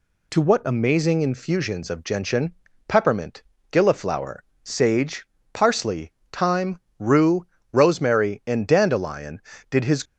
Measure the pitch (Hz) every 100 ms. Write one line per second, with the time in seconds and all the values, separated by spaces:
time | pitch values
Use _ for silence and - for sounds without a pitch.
0 | _ _ _ 160 151 220 - 120 120 160
1 | 156 160 143 127 - 180 120 90 85 82
2 | - 104 95 120 160 _ _ _ - 214
3 | 214 107 82 - _ _ _ 160 196 -
4 | 95 73 67 - _ _ - - 120 113
5 | 143 - - _ _ - 226 226 107 92
6 | - _ _ - 180 180 185 180 _ _
7 | 107 147 160 175 175 _ _ 123 156 147
8 | 131 113 104 101 - 120 104 170 208 113
9 | 85 73 73 85 - - _ 135 123 143
10 | -